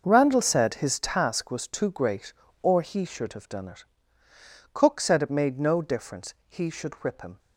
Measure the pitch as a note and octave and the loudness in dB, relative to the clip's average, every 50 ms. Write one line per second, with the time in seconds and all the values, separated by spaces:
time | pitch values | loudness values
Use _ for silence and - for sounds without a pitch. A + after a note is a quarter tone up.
0 | _ F3+ G#3+ B3 C#4 D4 C4 B3 - - - C#3 A2+ G#2+ - - - C#3 - - | _ 6 6 8 8 6 4 4 2 4 4 4 2 2 0 -2 -2 -2 -2 -2
1 | - - - F#3 E3 A#2+ A2 - - - B2+ A#2+ - - - - G#3 G3+ - - | -4 -4 -2 0 0 0 -2 -6 -6 -6 -8 -8 -6 -8 -4 -2 -2 -4 0 0
2 | C3+ A2+ G2+ F#2+ - - _ _ _ _ _ _ - F#3 F#3 F3 D#3 - - G3+ | 0 0 0 -4 -10 -18 _ _ _ _ _ _ 2 2 2 2 0 -2 -6 -6
3 | F#3 - - - A#2+ G#2 - G#2+ - _ - G2 F#2+ F#2 F2+ - - _ _ _ | -6 -6 -6 -8 -8 -8 -8 -12 -12 _ -10 -8 -8 -10 -14 -18 -20 _ _ _
4 | _ _ _ _ _ _ _ - - - - - _ _ _ - - D4+ - - | _ _ _ _ _ _ _ -20 -20 -20 -20 -20 _ _ _ 4 4 4 4 0
5 | - - F#3 D3 C#3+ B2 C#3+ D3 D3 C#3 B2+ C3 D3 D3+ E3 F3 D#3+ - C3 A2 | 0 2 2 2 2 0 0 0 0 0 -2 0 0 0 0 0 0 -4 -6 -6
6 | - - - F#2 - - - _ _ _ - - F3 E3 - - - D3+ - _ | -6 -12 -14 -14 -14 -16 -18 _ _ _ -8 -6 -6 -6 -6 -8 -10 -10 -10 _
7 | - C3 - - - F2 F#2+ _ _ _ _ | -8 -8 -8 -6 -16 -16 -16 _ _ _ _